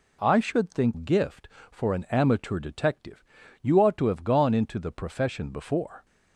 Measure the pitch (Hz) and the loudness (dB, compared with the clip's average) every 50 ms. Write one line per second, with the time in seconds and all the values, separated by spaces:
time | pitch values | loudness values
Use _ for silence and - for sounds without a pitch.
0 | _ _ _ _ 104 117 170 226 - - - - 196 - _ - 127 120 - 82 | _ _ _ _ 2 2 4 2 2 2 -2 -2 -2 -2 _ 0 0 0 0 -2
1 | 82 - 160 202 - - - - - - - - - - - - - 107 95 90 | -2 0 0 0 0 -2 -8 -18 -20 -20 -20 -20 -20 -20 -10 -4 -2 -2 -2 -2
2 | 90 - 117 123 143 139 120 104 - - 104 85 73 76 - - - 156 - _ | -4 -2 0 2 4 4 2 0 0 -6 -6 -6 -6 -8 -8 -2 -2 -2 -2 _
3 | - - - _ _ _ _ - - - - _ - 120 160 190 208 214 - - | -16 -20 -20 _ _ _ _ -20 -20 -20 -20 _ -2 2 4 6 6 4 2 2
4 | 139 113 92 82 85 107 123 143 147 127 113 113 110 - - 104 82 82 - - | 0 0 0 0 0 0 2 2 4 4 2 2 0 0 -4 -6 -6 -6 -8 -8
5 | - 82 - - 131 127 - - 76 69 67 73 - - 143 175 - - - - | -12 -10 -4 -4 -4 -4 -2 -6 -8 -8 -8 -12 -6 -4 -4 -4 -4 -6 -14 -20
6 | _ _ _ _ _ _ _ | _ _ _ _ _ _ _